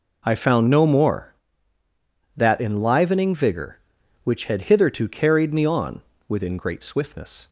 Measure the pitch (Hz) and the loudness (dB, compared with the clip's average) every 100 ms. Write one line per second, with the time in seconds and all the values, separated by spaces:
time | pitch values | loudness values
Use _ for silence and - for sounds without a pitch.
0 | _ _ 117 110 135 120 117 147 156 139 | _ _ -4 0 2 4 4 4 4 4
1 | 147 - - _ _ _ _ _ _ _ | 2 -2 -10 _ _ _ _ _ _ _
2 | _ _ _ - 113 107 110 104 113 131 | _ _ _ 0 2 2 -2 -2 0 2
3 | 175 190 190 165 127 85 69 - _ _ | 2 0 -2 0 -2 -2 -10 -14 _ _
4 | _ _ - 117 - 104 92 208 170 - | _ _ -4 -4 -4 -6 2 2 2 0
5 | 110 - 156 156 156 156 151 160 73 - | -6 -2 0 2 0 0 0 -2 -4 -10
6 | _ _ _ 104 92 90 87 87 - 139 | _ _ _ -4 -4 -4 -6 -8 -6 -6
7 | 143 - 78 - - | -6 -12 -16 -18 -18